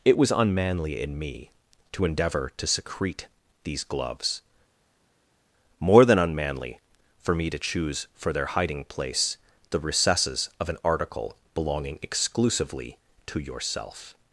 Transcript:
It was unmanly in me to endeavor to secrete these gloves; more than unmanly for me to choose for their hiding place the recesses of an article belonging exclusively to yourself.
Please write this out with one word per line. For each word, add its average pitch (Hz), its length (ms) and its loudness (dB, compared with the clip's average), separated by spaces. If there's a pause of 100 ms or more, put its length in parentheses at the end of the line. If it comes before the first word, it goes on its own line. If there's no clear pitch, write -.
It 131 140 8
was 139 160 4
unmanly 92 680 0
in 71 180 -4
me 64 320 -8 (420)
to 98 140 0
endeavor 80 500 -2
to - 100 -8
secrete - 600 -4 (360)
these 73 200 -6
gloves; - 580 -6 (1400)
more 101 260 10
than 113 140 6
unmanly 73 600 -2 (420)
for 90 140 0
me 82 160 0
to 76 80 -6
choose 78 480 -4 (100)
for - 160 -4
their 71 140 -2
hiding 76 380 -2
place - 520 -4 (340)
the 85 80 0
recesses 78 680 0 (100)
of - 100 -4
an 82 140 -6
article 78 540 -2 (160)
belonging 73 480 -4
exclusively - 960 -2 (300)
to - 120 -6
yourself. - 760 -10 (180)